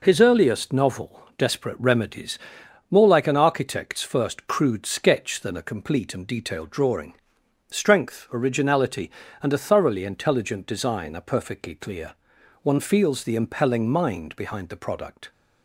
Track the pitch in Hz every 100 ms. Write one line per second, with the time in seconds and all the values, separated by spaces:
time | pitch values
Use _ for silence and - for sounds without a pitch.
0 | 196 156 233 240 143 104 - 131 135 -
1 | - - - - 127 - 113 - 127 120
2 | 101 - - - - - - - _ 190
3 | 214 165 156 143 160 - 135 - - -
4 | - 139 104 - - - 147 110 - -
5 | 190 151 - - 101 87 - 110 - 135
6 | 92 92 98 117 - 82 80 - 135 95
7 | 76 _ _ _ _ _ _ - - 202
8 | 127 - - 120 131 131 139 143 123 -
9 | 85 - - - 143 147 - 208 160 95
10 | 98 98 - 131 104 101 - 107 131 107
11 | 78 85 - 123 - 107 - - - 90
12 | 78 - _ _ _ _ 147 139 - 202
13 | 180 131 - 113 117 - 143 120 113 151
14 | 165 87 78 - 101 104 87 - - 90
15 | - _ - _ _ _